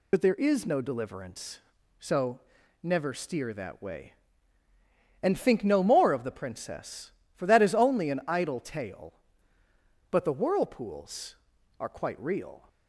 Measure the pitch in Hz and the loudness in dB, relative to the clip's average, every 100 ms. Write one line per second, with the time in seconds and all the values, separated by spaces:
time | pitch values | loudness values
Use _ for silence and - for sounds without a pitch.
0 | _ 190 190 180 285 277 - 143 127 117 | _ 2 2 2 2 0 0 -4 -2 -6
1 | 104 95 92 92 - - _ _ _ _ | -6 -8 -12 -14 -16 -16 _ _ _ _
2 | - 151 127 127 _ _ _ _ 170 175 | -4 -2 -2 -6 _ _ _ _ -2 -2
3 | 143 123 - 170 120 104 92 - 98 78 | -2 -6 -6 -4 -4 -6 -10 -8 -10 -10
4 | 67 _ _ _ _ _ _ _ _ _ | -12 _ _ _ _ _ _ _ _ _
5 | _ _ 190 190 - 220 202 202 190 311 | _ _ 0 2 2 4 4 4 6 6
6 | 254 135 123 - 135 113 - 78 - - | 6 2 -4 -8 -10 -10 -12 -12 -12 -16
7 | - _ _ _ 180 226 202 214 254 254 | -18 _ _ _ 6 6 8 6 4 4
8 | 156 135 - 175 175 123 - 156 107 - | -2 -4 -2 -2 -2 -4 -8 -8 -8 -12
9 | 82 _ _ _ _ _ _ _ _ _ | -18 _ _ _ _ _ _ _ _ _
10 | _ 180 180 135 262 233 226 - 110 73 | _ 0 0 0 0 0 -2 -4 -10 -10
11 | 80 - - - _ _ _ _ 113 - | -14 -14 -14 -18 _ _ _ _ -8 -6
12 | 143 - 135 190 78 67 _ _ | -6 -6 -4 -4 -6 -16 _ _